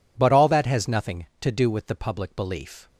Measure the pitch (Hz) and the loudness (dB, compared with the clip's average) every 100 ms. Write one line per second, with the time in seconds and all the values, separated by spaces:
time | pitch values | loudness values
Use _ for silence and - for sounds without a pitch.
0 | _ - 127 135 147 151 127 127 101 113 | _ 0 4 6 6 2 0 -2 -2 -4
1 | - 87 82 _ 139 110 123 107 - 107 | -4 -12 -14 _ -6 0 0 -2 -6 -8
2 | - 95 92 - 95 87 65 - _ | -6 -8 -8 -6 -6 -8 -10 -20 _